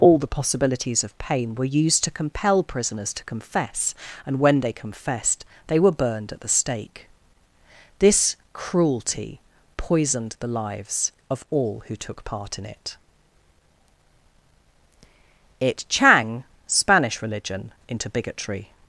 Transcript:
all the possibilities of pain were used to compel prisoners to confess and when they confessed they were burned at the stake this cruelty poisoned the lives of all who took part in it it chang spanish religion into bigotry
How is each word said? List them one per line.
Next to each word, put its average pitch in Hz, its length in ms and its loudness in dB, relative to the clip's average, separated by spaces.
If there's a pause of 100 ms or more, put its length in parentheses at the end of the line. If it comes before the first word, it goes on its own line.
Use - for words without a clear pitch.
all 175 160 8
the 143 80 -2
possibilities 127 760 -2
of - 160 -10
pain 120 340 -4
were 123 100 -4
used 151 400 2
to - 80 -2
compel 190 520 0
prisoners 110 500 -6
to - 100 -12
confess - 720 -4 (320)
and 135 140 -2
when 143 220 6
they 120 120 -2
confessed - 720 -4 (220)
they 156 100 2
were 185 140 6
burned 113 400 -2
at - 100 -14
the 107 60 -10
stake - 600 -4 (920)
this - 360 6 (160)
cruelty 127 920 -2 (360)
poisoned 135 640 0
the 123 80 -6
lives 104 640 -4 (180)
of - 220 -4
all 113 360 -2
who 110 100 -8
took - 260 -14
part 101 340 -8
in 95 60 -10
it - 320 -14 (2750)
it - 300 0
chang 127 540 4 (220)
spanish - 560 2
religion 107 520 -6 (160)
into 113 180 -6
bigotry 101 600 -6 (200)